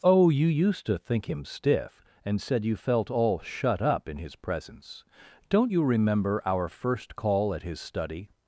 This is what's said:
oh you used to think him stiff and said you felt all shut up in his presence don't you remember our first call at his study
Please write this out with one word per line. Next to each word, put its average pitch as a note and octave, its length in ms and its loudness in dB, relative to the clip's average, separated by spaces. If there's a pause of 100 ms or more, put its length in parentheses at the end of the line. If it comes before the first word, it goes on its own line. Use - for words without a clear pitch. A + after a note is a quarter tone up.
oh F#3 260 6
you D3+ 180 2
used E3+ 400 0
to G2+ 100 2
think A2+ 320 -2
him D2 160 -6
stiff - 580 -2 (220)
and G#2 160 0
said A#2 240 -2
you A2 100 0
felt A#2 360 -2
all A#2 280 2
shut A2 420 -2
up C3+ 280 -2
in D2+ 80 -8
his D#2 180 -10
presence - 680 -8 (460)
don't A3+ 220 4
you F3 140 2
remember G#2+ 600 2
our F#2 240 0
first - 480 -6
call G2+ 380 0
at - 80 -8
his E2+ 180 -8
study E2 500 -8 (160)